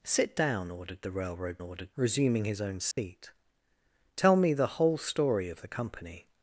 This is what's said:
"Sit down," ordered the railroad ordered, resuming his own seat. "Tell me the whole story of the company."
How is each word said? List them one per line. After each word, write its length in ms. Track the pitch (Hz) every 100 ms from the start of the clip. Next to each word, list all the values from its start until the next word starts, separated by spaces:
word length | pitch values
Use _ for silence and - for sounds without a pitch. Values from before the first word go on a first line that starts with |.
"Sit 320 | - - -
down," 360 | - 151 107 87
ordered 320 | 87 90 92
the 80 | 98
railroad 480 | 95 92 87 90 87
ordered, 320 | 90 90 92
resuming 500 | - 123 120 135 117
his 160 | 107 101
own 200 | 101 95
seat. 500 | - - 95 - - _ _ _ _ _ _ _ _ -
"Tell 180 | 190
me 180 | 185 175
the 280 | 139 127 -
whole 180 | 165 156
story 540 | - - 143 107 90
of 100 | 82
the 60 | -
company." 600 | - 117 - 85 90 _ _